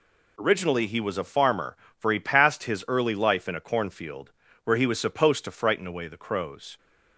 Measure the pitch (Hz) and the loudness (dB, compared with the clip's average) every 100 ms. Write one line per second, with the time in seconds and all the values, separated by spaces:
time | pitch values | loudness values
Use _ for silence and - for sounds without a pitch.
0 | _ _ _ - 120 190 175 127 107 113 | _ _ _ -4 0 2 2 0 0 -2
1 | 101 95 87 143 135 101 67 - - _ | -2 -4 -4 2 2 2 -6 -12 -20 _
2 | 110 107 - 139 147 - - 101 - 127 | -2 -2 2 4 4 2 -6 -6 -2 -2
3 | 120 101 110 95 - 85 - 117 101 - | 0 0 2 0 -2 -10 -4 -4 -4 -8
4 | 82 67 69 _ _ _ - 113 127 110 | -12 -12 -16 _ _ _ -2 2 2 0
5 | 110 - 156 139 - - 113 104 90 87 | -4 2 2 2 -6 -2 -2 0 -6 -10
6 | 85 82 - 104 80 73 - - _ _ | -10 -14 -6 -4 -4 -10 -20 -20 _ _
7 | _ | _